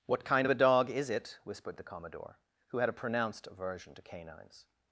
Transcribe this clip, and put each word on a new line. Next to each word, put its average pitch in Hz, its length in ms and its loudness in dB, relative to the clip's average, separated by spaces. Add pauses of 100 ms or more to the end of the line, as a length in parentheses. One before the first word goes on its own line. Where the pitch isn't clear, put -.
"What 123 180 0
kind 131 220 4
of 131 60 2
a 135 60 6
dog 127 360 6
is 131 180 -2
it?" - 340 -4
whispered 98 340 -10
the - 60 -16
commodore 82 560 -12 (280)
who 120 120 -4
had 120 100 4
a 113 40 -4
pronounced 117 540 -2
aversion 92 480 -8
to - 60 -18
canines. 85 680 -16 (240)